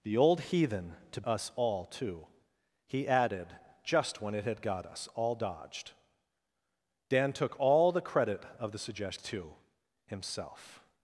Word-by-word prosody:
"The 105 +1 -1
old 165 +5 +7
heathen 105 - 0 0.2
to - - -7
us - - -1
all 115 -7 0
too," 85 -4 -7 0.6
he 135 +1 -2
added, 100 -10 +2 0.3
"just - - +2
when 105 0 -5
it 105 -1 -3
had 115 -1 -3
got 95 -6 -3
us - - -9
all 115 +1 0
dodged." 100 -7 -7 1.2
Dan 135 +1 +4
took - - -2
all 150 +6 +8
the 180 -1 +1
credit 100 - +1
of 110 -3 -5
the 105 - -8
suggestion 100 -4 -7
to 90 -9 -7 0.5
himself. - - -9
110 Hz, 145 wpm, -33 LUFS, 95-130 Hz, 1.2 s, all